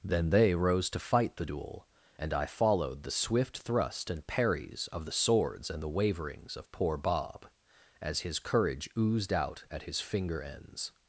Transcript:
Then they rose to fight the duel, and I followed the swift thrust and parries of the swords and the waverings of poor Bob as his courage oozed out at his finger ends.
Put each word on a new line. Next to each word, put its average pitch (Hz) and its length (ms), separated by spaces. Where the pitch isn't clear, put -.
Then 85 260
they 98 260
rose 90 360
to - 80
fight - 380
the 85 80
duel, - 440
and 78 140
I 73 120
followed 73 580
the 67 80
swift - 480
thrust - 520
and 80 160
parries - 640
of - 160
the - 80
swords 92 580
and 78 120
the 76 80
waverings 78 680
of - 140
poor 80 260
Bob 80 500
as 78 200
his 85 180
courage 80 580
oozed 110 360
out 76 380
at 78 120
his - 180
finger 87 400
ends. - 500